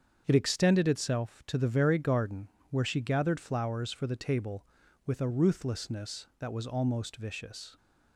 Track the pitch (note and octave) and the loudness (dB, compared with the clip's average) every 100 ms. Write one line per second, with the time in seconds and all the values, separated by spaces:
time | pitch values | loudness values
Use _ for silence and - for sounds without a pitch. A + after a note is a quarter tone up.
0 | _ _ - C#3 - - F#3 F#3 D#3+ C3+ | _ _ 2 4 4 2 4 4 4 0
1 | - B2 A#2 - - C3+ B2+ B2+ D3 D#3+ | 0 -2 -2 -10 -6 0 2 4 4 4
2 | C#3+ B2+ G#2+ G2 G2 _ _ C3+ B2 C#3+ | 2 0 0 -6 -10 _ _ -2 0 -2
3 | A#2+ C#3 D3+ D#3+ - B2+ A#2 A#2 A#2+ - | 0 0 2 -2 -2 -2 -2 -4 -6 -4
4 | B2+ B2 - C3 G#2 G2+ _ _ _ _ | -4 -4 -2 -2 -2 -10 _ _ _ _
5 | - C3 B2+ B2 F3+ - C3 A2 - G#2+ | -6 -2 0 4 4 4 -4 -4 -6 -8
6 | G#2 - - _ B2 A2+ A#2 B2+ B2+ A#2+ | -8 -12 -14 _ -8 -6 -4 0 0 0
7 | A2 - A2 - G#2 - - - _ _ | -4 -8 -8 -8 -12 -14 -16 -20 _ _
8 | _ | _